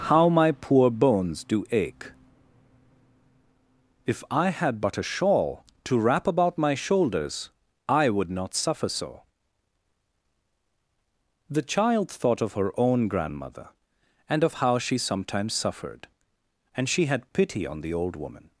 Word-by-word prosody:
"How 160 +3 +7
my 160 -1 +5
poor 130 -2 +4
bones 100 - +2
do 110 -3 -1
ache. - - -2 1.9
If 120 - -3
I 165 +7 +2
had 135 - -2
but 100 -2 -2
a - - -2
shawl - - +1 0.2
to 125 - +1
wrap 115 - +2
about 175 -2 +2
my 150 -2 +2
shoulders 130 - -1 0.4
I - - +4
would 100 -4 -1
not 95 0 -6
suffer - - -1
so." - - -6 2.3
The 150 +2 0
child 205 +3 +1
thought 120 -2 -1
of 110 -3 -2
her 100 -2 -2
own 125 -2 +3
grandmother, 75 -9 -6 0.6
and 155 +2 0
of 165 - +2
how 125 -2 +2
she 130 +1 -1
sometimes 100 -1 -3
suffered, - - -4 0.7
and 130 +1 -2
she 175 +6 +3
had 135 -4 -3
pity 195 0 -1
on 75 0 -10
the 80 +2 -6
old 85 +1 -3
woman. - - -13
125 Hz, 140 wpm, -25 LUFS, 100-155 Hz, 2.3 s, How